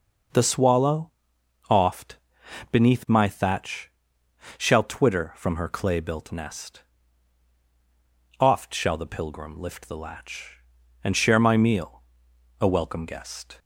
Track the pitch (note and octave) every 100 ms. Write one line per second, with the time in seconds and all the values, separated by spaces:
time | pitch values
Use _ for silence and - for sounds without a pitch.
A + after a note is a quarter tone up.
0 | _ _ _ B2+ A#2+ - B2+ B2+ C#3 D#3
1 | D#3+ _ _ _ _ _ _ G#2 F2+ -
2 | - - _ _ - - - A#2 A#2+ B2
3 | - A2+ G2+ - F#2+ G2 - - - _
4 | _ _ _ _ - - - A#2+ G#2+ -
5 | C3 F#2 D#2 - G2 E2 E2 - G2+ E2+
6 | D#2+ D#2+ - E2+ D2+ - - - _ _
7 | _ _ _ _ _ _ _ _ _ _
8 | _ _ _ _ C3 A#2 - - F#2 D#2+
9 | D#2+ - D#2+ D2+ D2+ D#2 F2 - - D#2+
10 | D#2+ D#2+ - - - - _ _ _ _
11 | - F#2 - A2+ A#2 A2+ A2+ G#2 D#2 -
12 | _ _ _ _ _ _ G2+ F2+ E2 E2+
13 | E2 C#2 - - - -